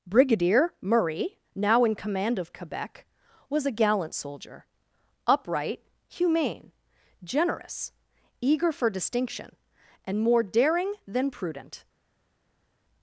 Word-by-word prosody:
Brigadier 230 - +5
Murray, 195 - +1 0.2
now 215 +5 +4
in 225 -2 +4
command 205 +2 -2
of 175 -2 -7
Quebec, - - -9 0.4
was 295 0 0
a 280 - +1
gallant 210 -7 +1
soldier, 145 0 -9 0.6
upright, - - +1 0.3
humane, 330 -2 0 0.5
generous, 300 - -2 0.5
eager 305 +6 +3
for 245 -6 +1
distinction, 240 +5 -3 0.5
and 195 +2 -2
more 235 +1 +4
daring 315 - +2
than 255 +7 -1
prudent. 165 - -9
230 Hz, 100 wpm, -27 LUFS, 195-280 Hz, 0.6 s, Brigadier